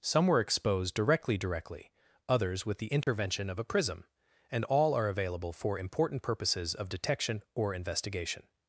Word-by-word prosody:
Some 155 +3 +4
were 180 - +6
exposed 95 -4 +1
directly 120 0 +3
directly, 90 -4 -6 0.4
others 95 -7 +1
with 105 -2 -3
the 110 - -5
intervention 110 -8 0
of 95 - -6
a 115 - -3
prism; - - 0 0.4
and 115 -1 -1
all 150 +3 +5
are 110 -3 +2
available 90 -3 -3
for 100 +5 -3
important 135 - -1
purposes 90 -6 0
of 105 -3 -7
detection 110 +1 -1
or 105 -5 0
investigation. 90 0 -3
105 Hz, 160 wpm, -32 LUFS, 95-120 Hz, 0.4 s, were